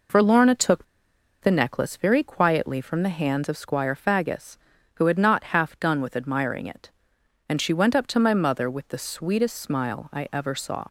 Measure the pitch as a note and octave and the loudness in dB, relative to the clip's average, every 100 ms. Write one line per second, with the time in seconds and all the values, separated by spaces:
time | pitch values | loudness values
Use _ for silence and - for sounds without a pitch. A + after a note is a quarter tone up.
0 | _ G3+ G#3 A#3 B3 B3+ - F3+ _ _ | _ 2 6 6 6 4 2 0 _ _
1 | _ _ _ _ G3+ E3+ B2 - C3+ - | _ _ _ _ 0 2 0 -2 -6 -2
2 | F#3 C4 - - F3 D#3+ - C3+ - E3 | 0 0 0 0 2 2 -2 -8 -4 -4
3 | F#3+ E3 C#3+ C#3 D3 - - C#3+ C3+ C3+ | -2 -2 -2 -2 -4 -8 -4 -2 -2 -2
4 | - G3 D#3 - - - _ _ _ _ | 0 0 -2 -8 -12 -20 _ _ _ _
5 | E3 F3 G#3 G#3+ - E3+ D#3+ - E3 D3+ | 2 4 4 2 2 0 0 -2 -2 0
6 | B2+ B2 C3 C3+ C3 F#2+ F#2+ - - _ | -2 -6 -4 -2 -2 -4 -10 -14 -20 _
7 | _ _ _ _ - D3+ - E3 G#3+ C#4 | _ _ _ _ -6 -4 -2 2 2 2
8 | B3 A#3 A3+ G#3 D3+ B2+ B2 C#3 - - | 0 0 2 2 0 0 -4 -6 -10 -10
9 | - - E3 G#3+ A#3 - - C#3 B2 G#2+ | -10 -8 -4 -2 -2 -6 -4 -2 -2 -6
10 | - C#3+ C#3+ C#3+ C#3 C3+ - - - | -10 -10 -8 -6 -6 -8 -8 -8 -8